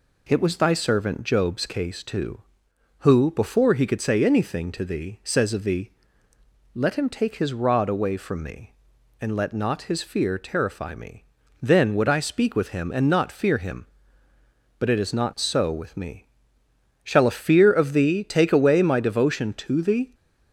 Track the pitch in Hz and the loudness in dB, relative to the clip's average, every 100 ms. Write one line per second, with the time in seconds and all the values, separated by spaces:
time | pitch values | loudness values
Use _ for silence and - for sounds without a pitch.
0 | _ _ - 147 170 170 160 165 - 107 | _ _ -2 0 0 0 0 0 0 0
1 | 104 - 120 110 90 92 - - 87 - | 0 -6 -2 0 0 -2 -8 -6 -6 -8
2 | - 107 62 - _ _ _ _ _ _ | -8 -6 -6 -10 _ _ _ _ _ _
3 | 147 127 143 165 107 220 254 135 131 110 | 4 6 4 0 0 2 2 2 0 -2
4 | - 107 175 277 - 85 85 - 90 80 | 0 2 4 2 0 -6 -6 -6 -6 -6
5 | 87 107 - 135 107 107 101 90 98 _ | -8 -12 -2 0 0 -2 -2 -4 -6 _
6 | _ _ _ _ _ _ _ 117 147 - | _ _ _ _ _ _ _ -4 -4 -2
7 | 269 - 226 - 147 120 123 123 101 101 | -6 -4 -6 -2 -6 -2 0 2 0 -2
8 | 101 95 - 87 78 - - _ _ _ | -2 -4 -6 -8 -8 -14 -20 _ _ _
9 | _ _ 113 104 101 110 107 147 - 170 | _ _ -6 -2 -2 -2 -4 -4 -6 -8
10 | - 214 107 92 - 180 104 - 78 62 | -4 -2 -2 -2 -6 -4 -4 -6 -12 -10
11 | 52 - _ _ _ _ 120 175 113 104 | -16 -18 _ _ _ _ 2 4 4 2
12 | 110 147 - - 233 110 92 92 87 127 | 0 0 -2 -2 -2 -2 -4 -4 -4 0
13 | 135 180 - - 208 139 87 62 - _ | 2 2 -2 -2 0 0 -4 -10 -16 _
14 | _ _ _ _ _ _ _ _ 113 113 | _ _ _ _ _ _ _ _ 0 0
15 | 98 117 120 - - 135 87 80 80 - | 0 -2 -4 -4 -2 0 0 -4 -8 -10
16 | 85 - _ _ _ _ _ _ _ _ | -10 -12 _ _ _ _ _ _ _ _
17 | - 151 123 - - 165 202 170 143 147 | 2 4 4 0 2 6 6 6 2 2
18 | 143 185 208 160 165 151 139 160 175 127 | 2 0 -2 0 4 4 4 4 2 2
19 | 117 110 139 - 113 - - 139 170 226 | 0 2 0 0 -6 -6 -4 -2 0 -2
20 | 254 _ _ _ _ | -4 _ _ _ _